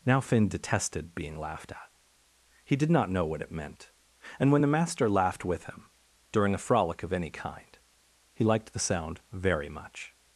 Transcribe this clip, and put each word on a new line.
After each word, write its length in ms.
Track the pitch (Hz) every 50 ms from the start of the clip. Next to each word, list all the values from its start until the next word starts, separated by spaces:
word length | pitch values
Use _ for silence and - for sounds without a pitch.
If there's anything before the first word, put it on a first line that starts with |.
| _
Now 160 | 127 127 135
Finn 300 | - - 127 113 107 92
detested 640 | 87 85 - - - 98 - - - 82 78 85 -
being 240 | - 80 76 78 78
laughed 320 | 78 78 80 - - -
at. 180 | - - - - _ _ _ _ _ _ _ _ _ _ _ _ _ _ _
He 120 | - 143
did 160 | 131 151 156
not 180 | 170 147 107 87
know 160 | 95 92 85
what 160 | 78 78 76
it 100 | 82 -
meant, 400 | 85 80 73 71 - _ - - _ _ _ _ _ _ - - - -
and 140 | 143 139 143
when 100 | 147
the 60 | 147
Master 420 | 143 147 156 170 165 - - 131 107
laughed 360 | 101 95 92 90 87 - -
with 200 | 90 85 80 -
him, 240 | - - - - _ _ _ _ _ _ _ _ _
during 220 | - 110 101 101
a 60 | 98 -
frolic 440 | - - 127 113 92 82 85 -
of 100 | - 85
any 180 | 95 90 85 73
kind, 480 | - - - 78 76 - - _ - _ _ _ _ _ _ _ _ _ _ _ _
he 100 | - 123
liked 280 | 110 110 110 - -
the 60 | - 95
sound 420 | - - 101 87 80 80 80 - _ _
very 380 | - 92 90 95 87 76 71 76
much. 460 | 78 78 90 - - - - - _ _ _ _ _